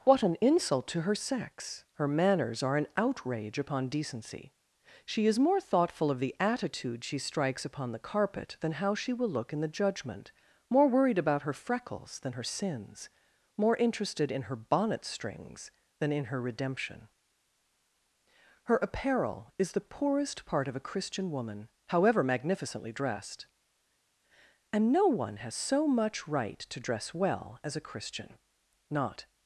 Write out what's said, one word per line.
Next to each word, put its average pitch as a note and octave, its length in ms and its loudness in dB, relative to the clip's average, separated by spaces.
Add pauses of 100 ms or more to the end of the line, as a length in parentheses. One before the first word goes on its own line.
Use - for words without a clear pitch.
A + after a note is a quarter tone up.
What C4 200 8
an E3+ 160 4
insult B3 500 4
to E3+ 120 0
her G3+ 140 0
sex! - 680 -6 (120)
Her D3 120 0
manners D3 560 2
are C3+ 140 2
an D3+ 180 0
outrage B2+ 640 -2
upon C3+ 300 -2
decency. C3+ 640 -8 (520)
She G#3+ 220 2
is A3 140 4
more F4+ 180 4
thoughtful F3 500 2
of B2+ 120 0
the C3 180 0
attitude D#3+ 640 -2
she - 160 -4
strikes C3 460 -2
upon C3+ 260 -6
the A2+ 80 -6
carpet - 600 -2
than D#3+ 120 -2
how G3 220 0
she - 160 -4
will B3 160 0
look B2+ 240 -2
in D3+ 80 -2
the D#3 80 0
judgment; D#3 640 -4 (380)
more C#4 180 8
worried B3+ 320 4
about D3 220 4
her C#3+ 120 -2
freckles - 680 -6
than C3+ 120 -4
her A#2+ 120 -8
sins; - 640 -6 (480)
more G#3+ 180 4
interested G#3 560 0
in C3+ 120 -4
her G#2+ 120 -6
bonnet D#3 480 0
strings - 680 -12 (300)
than D3 140 0
in D3 180 0
her C3 100 -2
redemption. B2 680 -6 (1600)
Her A3+ 60 6
apparel A3 840 -2
is F#3+ 140 0
the - 160 -2
poorest C#4+ 560 0
part C#3+ 240 0
of B2 80 -6
a - 100 -8
Christian F#3+ 420 -6
woman, A2+ 400 -6 (180)
however F#3+ 360 4
magnificently B2+ 680 -2
dressed, A2+ 540 -4 (1300)
and A3 180 4
no F#4+ 160 6
one A#2+ 300 2
has A#2 180 -10
so D4 320 0
much A3+ 400 0
right C3+ 320 -2
to - 220 -12
dress - 340 -6
well A#2+ 480 -2
as D3+ 140 -6
a D3+ 100 -8
Christian. - 500 -12 (540)
Not C#3+ 360 -2 (200)